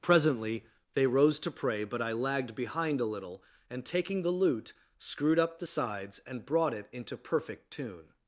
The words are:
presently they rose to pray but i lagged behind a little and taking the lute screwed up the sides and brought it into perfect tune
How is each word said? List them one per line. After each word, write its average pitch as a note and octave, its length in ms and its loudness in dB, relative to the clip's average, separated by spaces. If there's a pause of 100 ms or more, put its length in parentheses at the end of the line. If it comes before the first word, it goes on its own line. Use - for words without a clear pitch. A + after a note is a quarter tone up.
presently B2 640 4 (300)
they C3+ 100 4
rose C#3 340 6
to D#3+ 120 -4
pray A2+ 320 -2
but A#2 180 -4
i A2+ 100 -2
lagged B2+ 440 -2
behind C#3+ 440 -2
a A#2+ 60 0
little F#2+ 380 -6 (260)
and B2+ 160 -8
taking F#3 380 -2
the E3+ 80 2
lute F3 420 2 (240)
screwed D#3 420 2
up E3 200 0
the - 80 -4
sides G2+ 560 -2
and B2+ 240 -10
brought D3+ 300 0
it G#2 180 -8
into B2 240 -8
perfect - 540 -4
tune F2+ 420 -10 (140)